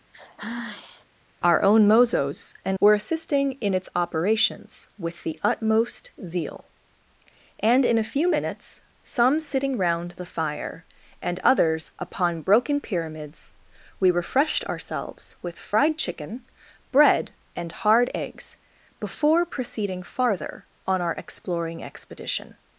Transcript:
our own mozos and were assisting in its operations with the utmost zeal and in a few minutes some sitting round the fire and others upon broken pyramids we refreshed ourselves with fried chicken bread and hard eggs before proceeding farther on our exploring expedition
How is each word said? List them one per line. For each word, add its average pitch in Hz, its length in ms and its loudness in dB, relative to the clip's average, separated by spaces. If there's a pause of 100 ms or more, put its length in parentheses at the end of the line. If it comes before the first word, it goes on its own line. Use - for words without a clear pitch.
(1400)
our 170 180 4
own 214 260 6
mozos 202 680 2 (100)
and 190 140 -2
were 208 140 6
assisting 277 600 0
in 202 200 -2
its 185 220 -2
operations 175 920 -2 (120)
with 170 240 -6
the 160 180 -4
utmost 220 720 0 (120)
zeal 165 460 -6 (880)
and 247 260 2
in 226 140 2
a 220 140 -2
few 330 180 2
minutes 165 520 -2 (200)
some 262 380 2
sitting 269 380 0
round 175 340 -2
the 175 160 -8
fire 151 580 -6 (380)
and 180 160 -4
others 165 580 2
upon 170 460 -2
broken 247 360 2
pyramids 156 760 -6 (440)
we 185 120 6
refreshed 214 540 0
ourselves - 760 -4
with 175 160 -6
fried 302 400 2
chicken 175 460 -4 (480)
bread 254 400 4 (240)
and 170 160 -6
hard 226 420 2
eggs - 440 -6 (420)
before 311 440 2
proceeding 196 600 -2
farther - 640 -2 (180)
on 185 160 0
our 170 120 -2
exploring 170 680 -4
expedition - 800 -8 (180)